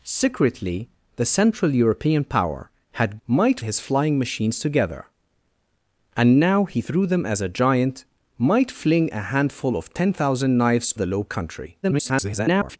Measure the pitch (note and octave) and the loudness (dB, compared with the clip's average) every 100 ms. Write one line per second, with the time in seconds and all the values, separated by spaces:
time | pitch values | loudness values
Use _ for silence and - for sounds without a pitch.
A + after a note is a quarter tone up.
0 | - - B3+ - C3+ - F#2 F2 A#2 _ | -10 -2 -2 2 0 0 -6 -6 -8 _
1 | _ - A#2+ - A3 G#3+ E3 B2+ A2+ G#2 | _ -6 -2 2 2 2 0 2 2 2
2 | D3+ D#3 C#3 A#2+ F2 C#2 - _ _ - | 0 0 0 0 0 -4 -12 _ _ -4
3 | A2+ G#2+ - C3 A#3 B3+ A2 G#2 - C3+ | -4 -4 0 2 2 0 -4 -8 -2 0
4 | D3+ C#3+ B2 - A2 - D3+ C#3+ F#2+ C#2 | 2 0 -2 -2 -2 -2 -2 0 -2 -4
5 | - _ _ _ _ _ _ _ _ _ | -16 _ _ _ _ _ _ _ _ _
6 | _ - A#2+ C3 E3+ G3+ G3 B2 - D3+ | _ 2 4 6 4 2 0 -4 -2 -2
7 | G3 F3+ G#2+ G2+ F#2+ F#2 B2+ C3 C3 B2+ | 0 0 -2 -2 -4 0 2 4 0 -4
8 | - _ _ - B2+ A3 B3+ - D#3 E3 | -20 _ _ -2 2 2 0 -2 0 2
9 | E3 G#2 F#2+ C3+ C#3+ - C3 F#2+ - - | 2 -4 -4 0 0 -2 -4 -4 -6 -2
10 | F#3 F#3 C#3+ B2+ C3+ B2 A#2+ A#2+ - G#2+ | -2 0 -2 0 2 4 4 2 0 -4
11 | F2+ F#2+ G#2 - E2 - - _ F#3+ C#3+ | -2 -2 -4 -6 -8 -10 -14 _ -2 -2
12 | - C3+ G2 G2+ A2 F#3+ G3+ | -2 -4 -4 -2 0 0 -2